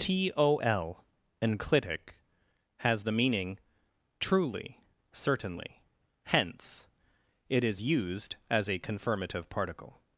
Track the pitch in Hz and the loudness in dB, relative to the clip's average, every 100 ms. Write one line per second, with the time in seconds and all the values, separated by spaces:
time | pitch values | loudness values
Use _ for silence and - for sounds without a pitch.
0 | - 185 190 - 147 147 120 104 82 - | 2 2 2 4 4 4 2 2 -2 -8
1 | _ _ _ _ 113 107 - 147 98 78 | _ _ _ _ 0 0 2 2 2 -6
2 | - - _ _ _ _ _ _ 120 113 | -8 -20 _ _ _ _ _ _ 2 2
3 | 107 110 131 110 92 101 _ _ _ _ | 0 2 2 0 -4 -8 _ _ _ _
4 | _ _ - 190 156 98 - - _ _ | _ _ 2 2 2 -4 -10 -16 _ _
5 | _ - - 135 98 85 - - _ _ | _ -4 0 0 -2 -8 -10 -16 _ _
6 | _ _ - 156 90 - - - - _ | _ _ 0 2 2 -8 -14 -14 -18 _
7 | _ _ _ _ _ 131 120 95 117 156 | _ _ _ _ _ 2 2 -2 0 0
8 | 90 95 - - _ 113 101 95 - 104 | 0 -6 -8 -12 _ 0 0 -4 -4 -4
9 | - 101 90 90 - 107 90 90 - - | -2 -2 -2 -6 -6 -4 -4 -6 -16 -20
10 | _ | _